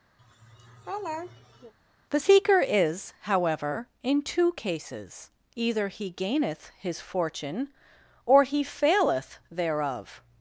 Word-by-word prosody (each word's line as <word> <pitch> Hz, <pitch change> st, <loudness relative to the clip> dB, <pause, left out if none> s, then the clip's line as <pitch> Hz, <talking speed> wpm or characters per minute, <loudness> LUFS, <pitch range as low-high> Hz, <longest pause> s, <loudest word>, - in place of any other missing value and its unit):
The 295 Hz, -, +2 dB
seeker 390 Hz, +4 st, +7 dB
is, 185 Hz, -, +1 dB
however, 175 Hz, +1 st, -1 dB
in 280 Hz, +3 st, +1 dB
two 345 Hz, +3 st, +2 dB
cases: 155 Hz, -, -8 dB, 0.2 s
either 230 Hz, -3 st, 0 dB
he 195 Hz, 0 st, -8 dB
gaineth 190 Hz, -, -3 dB
his 175 Hz, -4 st, -6 dB
fortune 175 Hz, -, -4 dB, 0.5 s
or 275 Hz, +3 st, +8 dB
he 290 Hz, +2 st, -1 dB
faileth 290 Hz, -, +1 dB
thereof. 150 Hz, -7 st, -4 dB
205 Hz, 90 wpm, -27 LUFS, -, 0.5 s, or